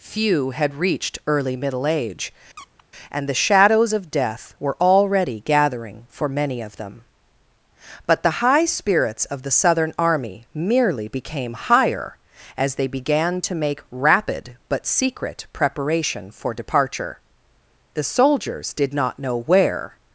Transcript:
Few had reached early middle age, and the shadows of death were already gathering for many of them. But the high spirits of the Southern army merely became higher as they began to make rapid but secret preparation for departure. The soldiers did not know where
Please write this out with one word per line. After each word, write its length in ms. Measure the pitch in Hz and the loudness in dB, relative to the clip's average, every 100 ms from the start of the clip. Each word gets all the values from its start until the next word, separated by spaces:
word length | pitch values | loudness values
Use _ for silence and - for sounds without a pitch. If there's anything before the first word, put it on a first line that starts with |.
Few 480 | - 214 220 165 131 | -8 -2 2 2 0
had 240 | 127 147 | -2 -2
reached 460 | 139 185 151 - - - | 0 -2 -2 -4 -6 -2
early 280 | 147 135 | 0 0
middle 300 | 127 139 127 | -2 -4 -2
age, 480 | 147 160 113 87 - _ - - - _ _ - - | -2 -2 -4 -6 -12 _ -20 -20 -20 _ _ -20 -10
and 160 | 147 139 | -6 -4
the 60 | |
shadows 580 | 131 - 196 202 220 226 | -2 2 6 6 6 2
of 180 | 214 170 | 0 -2
death 460 | 151 120 110 - - | -2 -2 -4 -14 -6
were 180 | 143 - | -4 2
already 600 | 180 190 202 196 170 110 | 4 4 4 0 0 -4
gathering 680 | 123 147 147 123 113 110 117 | 2 2 2 0 -10 -14 -20
for 180 | - 147 | -6 -4
many 320 | 139 143 123 | -2 -2 -4
of 180 | 107 - | -8 -10
them. 280 | 101 117 _ _ _ _ _ _ _ _ - - - | -12 -12 _ _ _ _ _ _ _ _ -20 -10 0
But 160 | 165 | 2
the 180 | 170 156 | 2 2
high 240 | 247 294 330 | 2 4 2
spirits 580 | - - 170 120 107 - | -2 0 2 0 -2 -8
of 180 | 135 | -6
the 80 | 135 | -2
Southern 420 | - 170 160 160 - | 2 2 2 0 0
army 460 | 165 156 117 98 - | 2 2 -2 -10 -10
merely 540 | 151 180 254 233 127 107 | -4 0 2 2 0 -4
became 480 | 131 - 151 123 | -6 -6 -6 -6
higher 640 | 117 - 247 220 95 52 - _ - - - | -8 2 2 4 -2 -8 -14 _ -20 -18 -4
as 180 | 139 | -2
they 140 | 135 135 | 0 -4
began 520 | 131 127 151 165 180 | -2 0 0 2 -2
to 140 | - | -4
make 280 | 170 151 147 - | -2 -2 -4 -8
rapid 680 | 127 143 190 - 82 - 120 _ | 0 4 4 2 -8 -10 -20 _
but 200 | 135 - | -4 -2
secret 600 | - 262 - 90 - - | -2 -2 -4 -8 -8 -18
preparation 800 | - 143 - 143 165 151 110 95 | -2 -2 0 -2 0 -2 -6 -12
for 240 | - 127 | -8 -6
departure. 680 | 113 - 147 135 - 87 - _ _ _ _ _ _ _ | -6 0 2 2 -4 -8 -10 _ _ _ _ _ _ _
The 100 | - | -8
soldiers 680 | 139 - 277 277 - 80 - | -4 4 4 4 -2 -8 -8
did 220 | - 139 | -2 -2
not 240 | 143 127 - | 0 -2 -2
know 180 | 135 120 | -4 -4
where 640 | 120 190 147 90 - _ _ | 4 4 4 0 -8 _ _